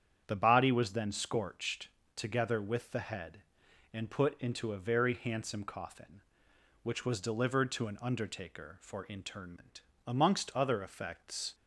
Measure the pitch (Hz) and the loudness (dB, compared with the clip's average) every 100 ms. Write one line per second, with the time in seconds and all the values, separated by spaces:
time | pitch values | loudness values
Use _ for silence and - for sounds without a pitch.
0 | _ _ - 101 113 123 131 120 117 107 | _ _ -6 4 8 8 8 4 2 0
1 | 104 101 - 120 92 - - - - _ | -4 -4 -2 -2 -2 -6 -8 -6 -12 _
2 | _ - 110 120 113 113 101 120 - 120 | _ -10 -2 0 0 0 0 -4 -2 -6
3 | - 107 80 92 _ _ _ - _ 113 | -4 -8 -8 -14 _ _ _ -20 _ -8
4 | 110 - 143 - 123 120 113 98 92 117 | -6 2 2 2 -4 -2 -4 -4 0 4
5 | 123 120 117 113 - 104 101 98 85 - | 4 0 -2 -4 -4 -8 -8 -8 -10 -12
6 | - 95 _ _ _ _ _ _ 117 117 | -20 -20 _ _ _ _ _ _ -4 0
7 | 123 110 113 110 127 135 131 - 113 101 | 0 0 0 2 2 4 2 0 -4 -2
8 | 123 117 104 - 87 - 76 82 - 104 | -2 -2 -2 -6 -10 -12 -16 -16 -10 -10
9 | 92 98 90 104 90 87 - - _ _ | -8 -10 -10 -12 -12 -14 -18 -20 _ _
10 | - 123 170 196 - 127 135 110 95 - | -4 4 6 4 0 0 2 0 -4 -8
11 | 90 82 - - - - | -8 -8 -10 -8 -8 -10